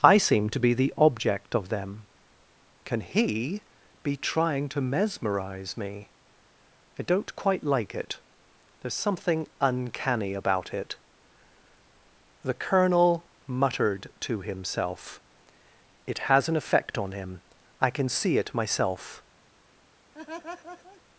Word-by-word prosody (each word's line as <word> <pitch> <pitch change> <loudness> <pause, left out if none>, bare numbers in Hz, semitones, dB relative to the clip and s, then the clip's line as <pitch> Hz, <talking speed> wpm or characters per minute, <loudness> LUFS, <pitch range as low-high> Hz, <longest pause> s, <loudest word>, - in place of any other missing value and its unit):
I 200 - +12
seem 105 - +4
to 125 - -2
be 120 -1 +5
the 130 +3 +2
object 115 -9 +3
of 100 -6 -1
them. 100 0 -5 0.8
Can - - -2
he 130 - 0 0.4
be 140 -3 -1
trying 145 0 +1
to 145 0 -2
mesmerize 100 - -2
me? 100 -1 -8 0.9
I - - -4
don't 185 +4 0
quite 195 -2 0
like 135 -8 0
it. - - -5 0.6
There's - - -4
something 170 -6 0
uncanny 125 -5 0
about 95 -2 -1
it." - - -5 1.5
The - - -1
colonel 175 -2 +4 0.2
muttered 125 -7 0
to 110 -5 -2
himself, 95 0 -5 0.9
"It - - -3
has 135 +3 +4
an 165 - +2
effect 150 -8 +1
on 95 -1 -3
him, 95 -2 -9 0.4
I 130 - +5
can 135 0 -1
see - - +2
it - - -1
myself. 95 -1 -1
125 Hz, 115 wpm, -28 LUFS, 100-155 Hz, 1.5 s, I